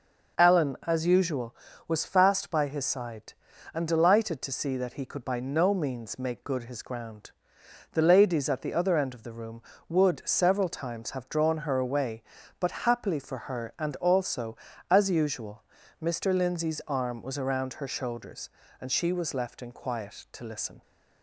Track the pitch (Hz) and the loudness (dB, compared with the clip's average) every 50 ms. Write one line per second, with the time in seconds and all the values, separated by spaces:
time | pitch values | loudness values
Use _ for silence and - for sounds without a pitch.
0 | _ _ _ _ _ _ _ - 175 175 180 175 156 139 135 - - 170 165 160 | _ _ _ _ _ _ _ 6 8 8 8 8 4 2 0 -4 -2 0 0 2
1 | 160 175 180 185 180 160 160 131 120 117 _ _ - - - - - - 165 151 | 4 4 4 4 4 2 -2 -4 -4 -6 _ _ -20 -20 -20 -20 -4 -4 -2 -2
2 | - - - 185 185 196 196 - - - - 156 147 139 139 147 131 - - 135 | -2 2 4 6 6 6 4 0 -6 -2 0 0 0 0 -2 -6 -6 -4 -6 -6
3 | 123 120 113 110 _ - - _ _ _ _ - - - - 170 170 151 165 160 | -6 -8 -10 -12 _ -16 -20 _ _ _ _ -20 -20 -8 -6 -4 -2 0 2 4
4 | 160 175 196 220 214 - 165 131 - - - - - 143 131 127 123 123 - - | 6 6 6 4 4 -2 -6 -8 -6 -10 -8 -6 -4 -4 -2 -2 -4 -6 -6 -8
5 | 131 _ - 143 - 135 127 120 123 135 143 160 175 196 202 190 160 135 127 120 | -10 _ -8 -8 -4 -4 -4 -4 -4 -2 0 2 2 2 2 0 -2 -2 -4 -6
6 | 113 110 - - 127 127 123 _ _ - 135 127 117 117 127 113 - - 127 120 | -8 -10 -8 -6 -4 -4 -4 _ _ -4 -4 -4 -4 -8 -12 -12 -8 -8 -8 -6
7 | 117 113 110 104 - - _ _ _ _ _ _ - - - - - _ _ 160 | -6 -10 -12 -14 -18 -20 _ _ _ _ _ _ -20 -20 -20 -20 -20 _ _ 2
8 | 156 170 180 196 208 185 170 151 135 - 135 - - 143 - 160 175 190 175 156 | 6 8 8 8 8 6 4 0 0 0 -2 -2 -2 -4 -2 0 0 2 2 2
9 | 139 131 123 117 107 117 113 117 113 113 113 117 _ - - - _ _ 165 180 | 0 -2 -4 -10 -12 -10 -8 -8 -8 -10 -10 -12 _ -20 -20 -20 _ _ 2 4
10 | 190 190 156 - - - - - 180 180 196 202 190 170 - - - 127 117 113 | 4 4 4 0 -4 -4 -2 2 2 2 2 2 -2 -2 -4 -6 -6 -6 -6 -6
11 | 117 - - 131 123 _ - 151 156 160 160 156 - 151 135 131 127 123 135 143 | -8 -8 -8 -8 -10 _ 0 2 2 2 2 0 -2 -2 0 0 0 0 0 -2
12 | 139 120 113 117 _ _ - - - - _ _ 185 175 - - - 233 240 233 | -2 -2 -4 -8 _ _ -20 -20 -20 -20 _ _ -4 -4 -4 -2 0 0 0 2
13 | - 208 170 143 - - 135 120 - - 131 120 117 - _ - 160 151 139 - | 0 -2 -2 -2 -4 -6 -10 -8 -6 -6 -6 -6 -6 -8 _ -6 -6 -6 -4 0
14 | - 175 180 190 180 - - - 117 113 113 - - - - - - _ 185 202 | 2 4 4 4 2 -2 -4 -4 -6 -6 -8 -12 -20 -20 -20 -20 0 _ 4 4
15 | 202 196 180 160 151 147 - - 113 104 104 - _ _ _ - - - _ _ | 4 4 2 0 0 0 -4 -8 -10 -12 -12 -16 _ _ _ -20 -20 -20 _ _
16 | 156 165 165 - - 190 185 185 180 180 180 165 170 160 156 - - - 143 131 | -4 -4 -4 0 0 0 2 2 2 0 0 -2 -2 -4 -4 -6 -6 -4 -2 -2
17 | 127 123 120 117 - 131 131 143 131 135 135 131 131 131 - - 143 131 - - | -2 -2 -4 -6 -8 -6 -6 -4 -2 -2 -2 -2 -2 -4 -6 -8 -8 -8 -6 -6
18 | - 123 120 117 117 101 123 - - - _ _ _ _ - _ 131 131 - - | -4 -4 -6 -6 -10 -14 -14 -14 -16 -16 _ _ _ _ -16 _ -6 -4 -4 -2
19 | - 170 180 180 170 - - 131 123 120 - - 123 120 - - - 135 120 117 | 0 0 -2 -2 -4 -4 -2 -4 -4 -4 -8 -12 -14 -14 -14 -8 -6 -4 -4 -4
20 | 104 101 - - - _ - - 123 110 110 - - - - - _ _ _ _ | -6 -8 -12 -18 -20 _ -14 -12 -10 -10 -8 -8 -8 -10 -10 -16 _ _ _ _
21 | _ _ _ _ | _ _ _ _